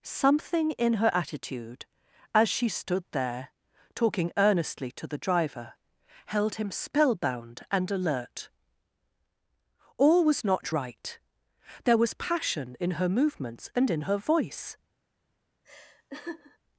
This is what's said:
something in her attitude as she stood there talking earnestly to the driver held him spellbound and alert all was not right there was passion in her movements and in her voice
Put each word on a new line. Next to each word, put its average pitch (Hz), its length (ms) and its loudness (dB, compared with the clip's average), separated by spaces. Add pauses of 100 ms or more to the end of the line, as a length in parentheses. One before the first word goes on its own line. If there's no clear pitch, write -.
something 311 680 2
in 233 220 0
her 220 200 2
attitude 127 720 -6 (480)
as 220 160 6
she - 200 -2
stood 180 420 -2
there 127 380 -4 (440)
talking 180 420 0
earnestly 185 580 2
to - 120 -10
the 143 140 -6
driver 170 540 -2 (520)
held 208 300 -2
him 208 160 -4
spellbound 135 1000 0
and 185 220 0
alert 165 580 -2 (1500)
all 330 260 6
was 302 200 2
not 190 300 0
right 131 480 -6 (640)
there 233 140 4
was 226 160 2
passion 135 680 -4
in 180 120 -2
her 180 180 0
movements 185 680 -2
and 254 160 4
in 151 120 0
her 196 140 0
voice 269 600 -2 (2000)